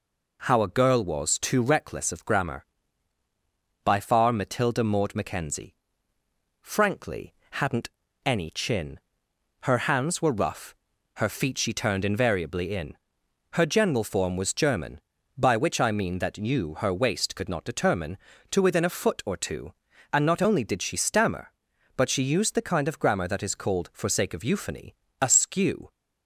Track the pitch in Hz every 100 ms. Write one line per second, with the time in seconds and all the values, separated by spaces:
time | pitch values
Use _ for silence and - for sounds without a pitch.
0 | _ _ _ _ - 120 101 - 131 127
1 | 90 76 76 - - 131 117 151 - 73
2 | - 87 - 104 87 67 _ _ _ _
3 | _ _ _ _ _ _ _ _ - 101
4 | - 117 117 117 95 - 120 117 110 104
5 | 101 107 - 95 76 - 53 _ _ _
6 | _ _ _ _ _ _ - - 208 -
7 | - 58 50 _ _ - 139 117 - _
8 | _ _ 139 113 78 - - 107 73 67
9 | _ _ _ _ _ _ - 123 - 147
10 | 147 - 160 107 80 - - _ _ _
11 | _ - 107 - 139 127 - 107 113 98
12 | 101 104 123 98 78 90 90 98 76 -
13 | _ _ _ _ _ - 165 214 208 123
14 | 107 101 92 92 95 - 151 104 64 85
15 | _ _ _ - 131 113 165 - 123 104
16 | 92 90 90 - 107 139 78 78 104 92
17 | 127 80 - - 92 82 - - 190 113
18 | 76 95 - - _ - 185 170 175 -
19 | 226 - - 90 - - 73 _ _ -
20 | - 147 147 170 202 190 107 98 - -
21 | - 214 214 90 - _ _ _ _ -
22 | 131 - 131 160 214 - - 170 139 -
23 | 139 101 90 98 101 - - 90 82 -
24 | 104 - 95 85 117 196 - 69 - _
25 | _ _ 127 - - 190 175 - - _
26 | _ _